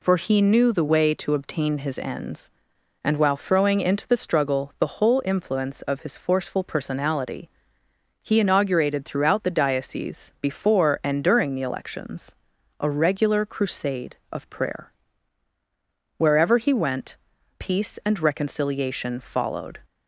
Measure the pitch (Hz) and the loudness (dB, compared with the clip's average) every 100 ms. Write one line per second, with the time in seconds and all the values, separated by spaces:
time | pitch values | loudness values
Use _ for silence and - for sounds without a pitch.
0 | - 180 - 208 202 226 247 190 151 160 | 2 2 4 4 4 4 4 2 2 4
1 | 156 151 - 147 - - 151 147 139 - | 2 0 -2 -2 -2 -4 -2 -2 -4 -6
2 | 135 127 - 151 - _ _ _ _ _ | -6 -6 -8 -12 -16 _ _ _ _ _
3 | - 147 147 143 - 185 202 202 175 202 | -2 2 2 0 0 2 4 2 0 -2
4 | - 240 - 160 143 139 139 _ 151 - | 0 -2 2 0 2 -2 -4 _ -4 2
5 | 214 262 - 190 - 135 131 - - 139 | 2 2 0 -2 -2 -4 -4 -6 -6 -6
6 | 139 - - 185 - 190 185 151 - 135 | -6 -8 0 0 0 -4 -2 -4 -2 -2
7 | 147 156 131 87 165 _ _ _ _ _ | 0 -2 -4 -8 -12 _ _ _ _ _
8 | _ _ - 220 202 190 202 175 147 143 | _ _ 0 2 4 4 4 2 2 -2
9 | - 143 147 208 180 160 139 131 - - | -4 0 2 2 0 0 2 0 -4 -8
10 | - - - _ 143 - 214 214 156 139 | -8 -10 -18 _ -6 0 2 4 4 2
11 | 143 143 143 240 147 135 131 - - - | -2 0 2 2 2 -2 -4 -6 -8 -12
12 | - 170 - _ _ _ _ _ 151 143 | -10 -12 -14 _ _ _ _ _ -2 0
13 | 165 196 214 208 208 - 196 - 147 131 | 0 2 2 2 -2 -4 -4 -2 -4 -4
14 | 131 - _ - _ - 131 - - _ | -8 -14 _ -12 _ -6 -6 -6 -16 _
15 | _ _ _ _ _ _ _ _ _ _ | _ _ _ _ _ _ _ _ _ _
16 | _ _ 160 151 170 226 285 254 147 131 | _ _ 4 4 4 2 2 0 0 -2
17 | - - _ _ _ _ - 185 214 - | -8 -20 _ _ _ _ -4 -2 -2 -6
18 | 208 196 156 - 147 - 143 139 131 - | -2 0 0 0 -6 -2 -4 -2 -4 -4
19 | 127 123 - 127 113 85 82 - _ _ | -6 -6 -4 -4 -2 -6 -8 -14 _ _